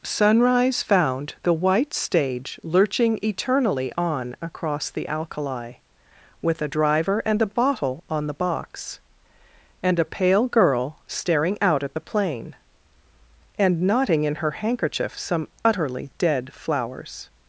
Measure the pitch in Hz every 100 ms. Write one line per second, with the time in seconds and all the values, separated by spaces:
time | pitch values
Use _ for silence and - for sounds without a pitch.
0 | - - 214 226 247 247 254 247 - 196
1 | 147 131 147 - 175 160 185 196 294 -
2 | - 170 135 123 135 - 165 175 202 -
3 | 233 220 220 - - 269 240 135 131 -
4 | 175 143 123 - 170 - 160 147 - -
5 | 147 156 156 - 143 127 120 123 _ _
6 | _ _ - _ 165 160 151 151 151 151
7 | 165 208 - 208 214 - 254 262 135 139
8 | _ 156 151 147 180 139 - - - -
9 | _ _ _ _ - _ _ _ 185 170
10 | 160 - 185 190 247 233 170 123 135 -
11 | - - - 156 165 208 202 143 139 -
12 | - 214 190 123 123 - _ _ _ _
13 | _ _ _ _ _ - 190 170 185 233
14 | 269 156 151 156 156 - 214 247 156 -
15 | 117 - - 165 156 _ 226 202 143 127
16 | 139 _ 170 139 127 - - 143 120 127
17 | - - - _